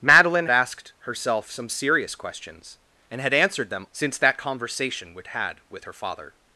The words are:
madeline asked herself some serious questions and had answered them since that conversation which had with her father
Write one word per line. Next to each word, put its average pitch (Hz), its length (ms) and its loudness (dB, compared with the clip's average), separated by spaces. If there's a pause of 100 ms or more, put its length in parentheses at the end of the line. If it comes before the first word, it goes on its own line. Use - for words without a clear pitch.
madeline 170 480 8
asked - 500 2
herself 113 500 -4
some 120 200 -10
serious 139 440 -2
questions - 640 -14 (340)
and 127 120 -10
had 135 100 0
answered 143 380 2
them 98 200 -8
since 147 260 -4
that 135 220 2
conversation 120 800 -8
which 92 140 -16
had - 400 -6
with 95 180 -16
her 92 80 -14
father 85 420 -10 (200)